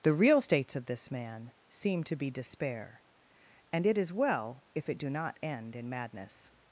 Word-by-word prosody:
The 155 - +7
real 265 - +9
states 145 - +3
of 130 -2 -4
this 125 +1 -3
man 115 -2 -8 0.2
seem 180 -6 0
to 165 - -2
be 140 -2 -3
despair, 125 -2 -3 0.7
and 165 +2 +1
it 215 0 +5
is 180 -3 +1
well 145 - +1
if 155 0 -4
it 150 - -2
do 145 - -4
not 155 +3 -4
end 120 -7 -6
in 120 0 -8
madness. 120 -6 -7
140 Hz, 190 wpm, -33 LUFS, 120-165 Hz, 0.7 s, real